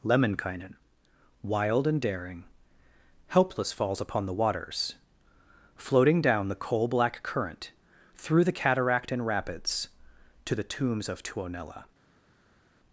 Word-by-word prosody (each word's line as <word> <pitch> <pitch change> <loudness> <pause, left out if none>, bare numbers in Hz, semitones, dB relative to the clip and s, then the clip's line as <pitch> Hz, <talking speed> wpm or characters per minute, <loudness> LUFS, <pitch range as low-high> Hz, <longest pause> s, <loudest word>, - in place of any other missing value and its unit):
Lemminkainen, 100 -6 +1 0.7
wild 105 +5 +1
and 155 -1 +2
daring, 90 -6 -5 0.8
Helpless 185 0 +3
falls 95 -1 -2
upon 105 - -3
the 95 - -5
waters, 105 -3 -1 0.8
Floating 150 +6 +5
down 110 -7 +3
the 100 - -3
coal 115 -1 -1
black 120 -1 +1
current, - - -5 0.4
Through 165 +2 +3
the 180 - +2
cataract 125 -2 +2
and 125 -3 -2
rapids 100 -3 -2 0.6
To - - -1
the - - -3
tombs 115 -7 -3
of - - -7
Tuonela. 90 -4 -9
115 Hz, 115 wpm, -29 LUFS, 100-130 Hz, 0.8 s, Floating